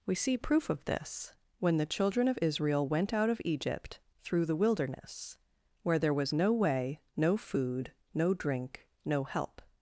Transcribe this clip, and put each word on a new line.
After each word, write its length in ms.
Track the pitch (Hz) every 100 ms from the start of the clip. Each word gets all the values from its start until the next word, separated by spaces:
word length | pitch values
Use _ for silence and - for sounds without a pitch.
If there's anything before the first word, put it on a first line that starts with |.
We 100 | -
see 220 | 185 - 254
proof 320 | - 302 -
of 160 | 151
this, 480 | - - - - - _ _ _
when 180 | 175 160
the 80 |
children 420 | 151 - 196 233 247
of 120 | 254
Israel 480 | 165 151 151 147 143
went 260 | 156 202
out 160 | 220 220
of 120 | 233
Egypt 560 | 175 147 - - - - _ _
through 240 | - 175
the 100 | 160
Wilderness, 800 | 160 214 202 135 - - - - - _ _ _ _
where 160 | 175 165
there 140 | 151
was 200 | 143 135
no 220 | 151 196
way, 480 | 233 185 131 127 147 _ -
no 200 | 160 208
food, 560 | - 139 127 127 131 _ _
no 200 | 156 170
drink, 540 | 190 147 127 127 - _ _
no 200 | - 143
help. 380 | 135 165 - - - _